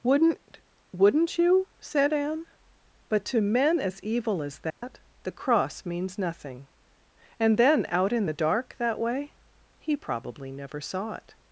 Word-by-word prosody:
"Wouldn't 285 +6 +2 0.3
wouldn't 285 - +4
you," 365 +2 +5
said 285 0 +1
Anne, 305 +2 -2 0.6
"but 210 -2 +1
to 235 -3 +1
men 260 +11 +3
as 190 -4 -4
evil 220 -4 -1
as 145 -2 -8
that 235 +11 -8 0.2
the - - -5
cross - - 0
means 180 +2 -5
nothing. 145 -8 -6 0.7
And 225 -1 +5
then 270 +7 +5
out 185 +3 +1
in 235 -4 +1
the 155 -5 -1
dark 160 - -1
that 235 -2 0
way, 255 +5 -3 0.4
he 300 -2 -2
probably 135 - -7
never 140 +2 -9
saw 190 +8 -5
it." - - -16
220 Hz, 150 wpm, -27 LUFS, 175-285 Hz, 0.7 s, you